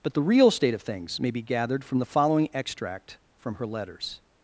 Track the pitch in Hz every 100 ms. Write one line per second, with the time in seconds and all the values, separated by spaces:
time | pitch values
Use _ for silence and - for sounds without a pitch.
0 | 147 147 151 247 254 - 131 110 - 98
1 | 85 - 127 117 113 120 117 135 - 131
2 | 123 147 147 156 156 135 131 - 95 95
3 | - - _ _ 123 101 113 110 92 85
4 | - - _ _